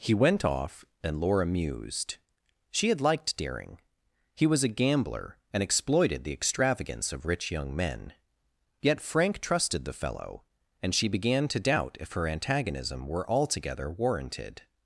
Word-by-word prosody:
He 110 - +4
went 185 - +5
off 65 0 -2 0.2
and 75 -2 -3
Laura 95 +2 +3
mused. 85 -6 -3 0.5
She 215 - +3
had 230 - +3
liked 155 +2 +2
Deering. 65 -5 -7 0.6
He 155 - +4
was 155 -3 +4
a - - +5
gambler 130 +3 0 0.2
and - - +1
exploited - - +3
the 75 - -5
extravagance 130 - +1
of 70 +2 -10
rich 85 +1 -1
young 70 -5 -5
men. 85 -8 -4 0.7
Yet 150 +2 +4
Frank 175 +5 +1
trusted 175 -1 +1
the - - -7
fellow - - -8 0.4
and 90 -1 0
she 110 - +5
began 120 +8 +1
to - - 0
doubt - - +1
if - - -12
her 85 -1 -1
antagonism 80 - -2
were 85 +6 -4
altogether 135 - 0
warranted. 90 - -4
95 Hz, 155 wpm, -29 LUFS, -, 0.7 s, went